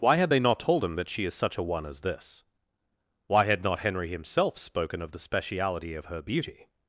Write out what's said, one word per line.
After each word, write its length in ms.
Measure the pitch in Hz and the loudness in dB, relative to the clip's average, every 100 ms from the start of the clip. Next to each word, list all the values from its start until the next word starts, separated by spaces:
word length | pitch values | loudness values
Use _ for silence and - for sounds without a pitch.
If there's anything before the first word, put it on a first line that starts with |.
Why 140 | 117 | 6
had 160 | 160 180 | 4 6
they 100 | 139 | 6
not 220 | 123 113 | 6 4
told 200 | - 170 | 2 2
him 140 | 92 82 | 2 -2
that 140 | 90 | -4
she 160 | - 92 | -2 -4
is 80 | |
such 240 | - 107 - | -2 -2 -2
a 40 | |
one 240 | 85 82 76 | -4 -4 -6
as 140 | 71 | -6
this? 440 | 92 - - - _ _ _ _ _ _ _ _ _ | -6 -6 -10 -16 _ _ _ _ _ _ _ _ _
Why 160 | 104 | 4
had 180 | 104 101 | 4 2
not 180 | 95 90 | 2 0
Henry 300 | 107 92 85 | 0 -2 -4
himself 480 | 87 80 - 190 - | -8 -2 0 0 -2
spoken 440 | - - 98 90 | -4 -2 -2 -4
of 100 | 82 | -8
the 80 | 78 | -10
speciality 760 | - 101 - 92 95 87 82 | -4 -4 -2 -2 -2 -2 -6
of 120 | 78 - | -10 -8
her 160 | 85 | -10
beauty? 480 | 73 143 - - - _ | -4 -4 -4 -12 -20 _